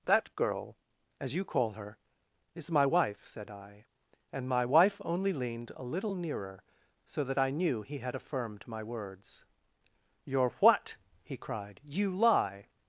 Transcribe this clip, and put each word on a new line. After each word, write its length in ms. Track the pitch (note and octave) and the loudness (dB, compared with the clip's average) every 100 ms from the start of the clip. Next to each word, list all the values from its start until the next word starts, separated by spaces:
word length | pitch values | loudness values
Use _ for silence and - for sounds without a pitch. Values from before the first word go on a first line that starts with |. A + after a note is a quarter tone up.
"That 300 | - G#3+ - | 4 2 2
girl, 420 | - A2+ G2 G#2 - _ _ _ _ | -2 0 0 -6 -16 _ _ _ _
as 160 | C3+ | -4
you 100 | D3+ | -4
call 280 | G3 C#3+ A#2 | 0 0 0
her, 240 | G#2 G#2 - _ _ _ _ _ | -2 -10 -12 _ _ _ _ _
is 160 | - D#3 | -12 0
my 160 | D#3 C#3 | 2 4
wife," 340 | E3+ A#2+ G#2 | 4 2 -2
said 280 | - - G#2 | -14 -12 -10
I; 340 | G2+ G2+ G#2 - _ _ _ _ | -10 -14 -18 -20 _ _ _ _
and 160 | C#3 B2+ | -6 0
my 160 | B2+ | 0
wife 340 | B2 D3 G3 - | 4 6 6 2
only 260 | E3 F3 G3 | -4 -2 -2
leaned 400 | D#3+ B2 A#2 A#2+ | -2 -4 -4 -8
a 80 | - | -8
little 320 | B2 D#3+ G#3+ | -6 -4 -4
nearer, 480 | F#3+ E3+ A#2+ G2 F#2+ _ _ _ _ | -4 -4 -4 -6 -10 _ _ _ _
so 180 | - - | -8 -4
that 160 | C3 C3+ | -2 0
I 120 | C3+ | 0
knew 320 | C#3+ F3+ A#2 | 0 0 0
he 160 | G#2 C#3 | -4 -6
had 180 | B2 | -4
affirmed 500 | A#2+ - C3+ A#2 G#2 | -6 -4 -4 -4 -6
my 160 | - A2+ | -8 -6
words. 600 | A2 A#2 G2 F#2+ - - _ _ _ _ _ _ _ _ | -4 -4 -6 -8 -18 -20 _ _ _ _ _ _ _ _
"Your 280 | - C3+ B2+ - | -2 2 2 8
what?" 340 | G#3+ G#3 - - _ _ | 6 6 -2 -16 _ _
he 140 | - | -10
cried. 460 | C3 - A2+ G2+ F#2+ | -10 -6 -6 -6 -14
"You 320 | D3 D3+ G3+ | -6 -2 -2
lie!" 520 | F#3 A3+ D#3+ G2+ G2 - _ | 2 4 4 2 -4 -16 _